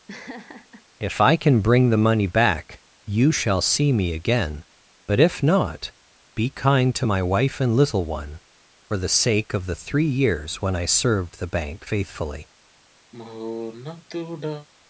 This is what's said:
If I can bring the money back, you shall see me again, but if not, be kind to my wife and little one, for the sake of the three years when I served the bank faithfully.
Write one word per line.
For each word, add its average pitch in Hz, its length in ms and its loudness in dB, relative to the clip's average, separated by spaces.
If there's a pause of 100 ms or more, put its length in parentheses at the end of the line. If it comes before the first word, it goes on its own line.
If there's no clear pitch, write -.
(1000)
If 104 200 -4
I 120 160 6
can 135 240 4
bring 120 300 6
the 113 60 4
money 107 300 4
back, 98 540 0 (240)
you 113 260 2
shall 98 300 0
see 147 320 0
me 92 200 2
again, 80 520 -2 (420)
but 104 140 2
if 170 220 4
not, 139 500 0 (420)
be 110 140 0
kind 131 480 2
to 127 100 -2
my 101 160 2
wife 98 400 0
and 123 160 2
little 123 280 2
one, 76 360 -8 (460)
for 107 100 -4
the 90 120 -4
sake - 460 0
of 92 120 -4
the 90 80 -4
three 151 340 -2
years 107 540 -2
when 95 140 0
I 87 80 -2
served 95 560 0
the 90 80 -6
bank 76 360 -6
faithfully. 78 720 -6 (2500)